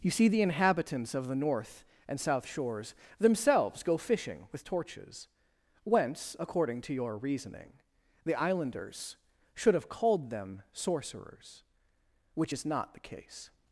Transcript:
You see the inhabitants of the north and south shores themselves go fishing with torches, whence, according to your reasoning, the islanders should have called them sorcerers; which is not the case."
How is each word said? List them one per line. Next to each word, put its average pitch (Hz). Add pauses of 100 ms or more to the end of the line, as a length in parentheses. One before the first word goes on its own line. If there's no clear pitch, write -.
You 180
see 226
the 214
inhabitants 170
of 131
the 131
north 135 (220)
and 139
south 135
shores 117 (240)
themselves 220
go 170
fishing 98
with -
torches, - (560)
whence, 196
according 127
to 143
your 120
reasoning, 131 (520)
the 160
islanders 139 (360)
should -
have 165
called 190
them 98 (100)
sorcerers; - (680)
which 156
is 139
not 147
the -
case." - (220)